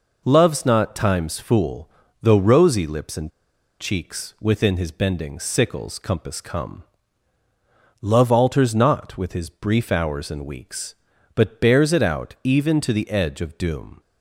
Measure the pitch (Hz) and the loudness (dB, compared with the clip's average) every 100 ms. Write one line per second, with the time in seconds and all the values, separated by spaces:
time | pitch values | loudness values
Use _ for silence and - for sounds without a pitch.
0 | _ _ 127 147 170 147 131 113 104 - | _ _ 2 4 4 2 0 2 0 -2
1 | 104 92 78 - - 113 76 64 78 _ | 0 0 -2 -10 0 0 0 -6 -16 _
2 | _ _ 113 107 95 135 180 113 78 76 | _ _ 2 4 6 6 4 2 -4 -8
3 | - - 76 _ _ _ _ _ - 95 | -8 -10 -10 _ _ _ _ _ -6 -6
4 | - - - _ 107 107 107 90 85 - | -6 -14 -14 _ -2 2 0 0 -6 -2
5 | 98 87 76 71 - - 117 67 53 - | -2 -2 -8 -10 -4 -2 -2 -4 -12 -12
6 | - 87 69 - - 87 57 50 - _ | -4 -4 -4 -14 -10 -8 -8 -14 -20 _
7 | _ _ _ _ _ _ _ _ _ _ | _ _ _ _ _ _ _ _ _ _
8 | 101 113 123 117 127 143 127 110 123 139 | 0 2 4 4 4 2 2 4 2 2
9 | - - 92 92 80 _ 104 113 - 90 | -6 -8 -6 -6 -10 _ 0 0 0 -2
10 | 82 73 - 73 71 65 - - - _ | -2 -6 -8 -10 -10 -12 -14 -14 -14 _
11 | _ _ _ - 110 - 117 127 151 170 | _ _ _ -2 -2 2 4 4 4 2
12 | 98 71 60 - 127 135 147 156 135 107 | 0 -2 -8 -6 0 0 2 0 0 -2
13 | - 104 80 67 82 - 87 71 52 - | -2 -2 -2 -4 -10 -6 -6 -6 -12 -20
14 | _ _ | _ _